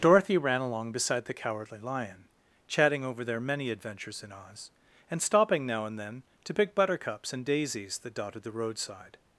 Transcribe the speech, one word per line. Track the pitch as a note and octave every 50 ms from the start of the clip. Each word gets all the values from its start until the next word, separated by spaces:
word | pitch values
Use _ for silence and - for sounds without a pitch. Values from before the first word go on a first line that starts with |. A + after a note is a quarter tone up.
Dorothy | - E3 F#3 G3 F#3+ - G3
ran | F3 C#3 C3+ B2+ B2+
along | C3 B2+ A#2 A2 A2+ A#2 A2+
beside | A#2+ - - C3+ A#2+ -
the | - B2+
Cowardly | - - B2 A2 G#2+ A2 - A2+
Lion, | G#2 G#2+ B2 C3+ C3 A#2 G2 F#2+ F#2+ - _ _ _ _ _ _ _ _
chatting | _ - - D3+ D3 D3 C#3 C3
over | C3 B2 A#2 B2
their | A#2 A#2 A#2
many | B2 C3+ C#3+ C#3+ C#3 A#2+
adventures | A2 G2 - A2 G#2 G2 - A2 G#2 - -
in | G2+
Oz, | G2 G2 F#2+ F#2 G#2 - - - _ _ _ _ _ _ _ _
and | E3 E3
stopping | - - - G#3 G#3+ G#3+ G3 D3+ C3+
now | B2 A#2 A2 A2
and | G#2+ A2 G#2+
then | G#2 G#2 A2+ C3 - _ _ _ _
to | - E3+
pick | - G#3 F#3 -
buttercups | G3+ G3 F#3 F3+ - - - G#2+ G#2+ - - -
and | B2+ B2
daisies | C#3 C#3+ D3+ D3+ C3 - A2 G2 F#2+ - -
that | - B2 G#2+
dotted | - G#2 G2+ F#2+ A2 -
the | A2+
roadside. | G#2+ A2+ A2+ A2+ A2 - - - G2+ F#2+ G2 - - _ _ _ _